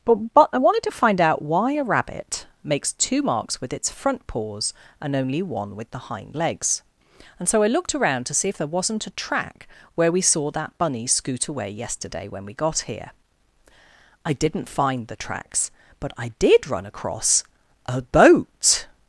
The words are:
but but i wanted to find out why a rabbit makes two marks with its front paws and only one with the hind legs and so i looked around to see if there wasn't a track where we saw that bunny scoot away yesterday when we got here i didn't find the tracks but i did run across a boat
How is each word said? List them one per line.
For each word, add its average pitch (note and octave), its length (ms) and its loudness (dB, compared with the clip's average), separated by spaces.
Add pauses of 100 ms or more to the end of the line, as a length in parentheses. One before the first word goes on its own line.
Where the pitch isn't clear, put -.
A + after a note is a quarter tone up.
but A3+ 280 2
but D4+ 180 10
i - 60 -2
wanted F4 260 4
to G#4+ 80 -4
find G#3 300 2
out D#3 200 4
why F3+ 320 0
a D4 120 -2
rabbit - 640 -2 (180)
makes D3 300 -2
two - 280 0
marks B2 380 -2
with C3 140 -8
its - 160 -6
front - 380 -4
paws A2 460 -6 (280)
and C#3+ 140 -2
only C3+ 260 -2
one G2+ 340 -6
with A2 140 -12
the B2+ 80 -12
hind G#2+ 400 -10
legs C#3+ 480 -2 (560)
and F3+ 100 -2
so G#3+ 140 4
i G#3 40 4
looked E4 280 0
around C#3+ 320 0
to D3 60 -8
see F#3+ 160 -2
if G3+ 100 -4
there D#3 100 -4
wasn't F3+ 400 -4
a F#3+ 40 -12
track - 580 -6 (260)
where E3 160 4
we F3+ 100 2
saw D3 300 0
that D#3 260 -8
bunny C#3 300 -2
scoot - 400 -2
away A#2+ 220 -6
yesterday G#2 600 -8
when G2 160 -10
we G#2 80 -14
got D#3 280 -2
here - 300 -10 (1120)
i D#3+ 80 0
didn't D#3 360 0
find C3 380 -2
the G#2+ 80 -14
tracks - 560 -8 (280)
but C#3+ 180 -8
i A#2+ 220 -8
did G#4 280 6
run G2 180 -4
across - 580 -2 (440)
a B2+ 140 -2
boat - 840 6 (220)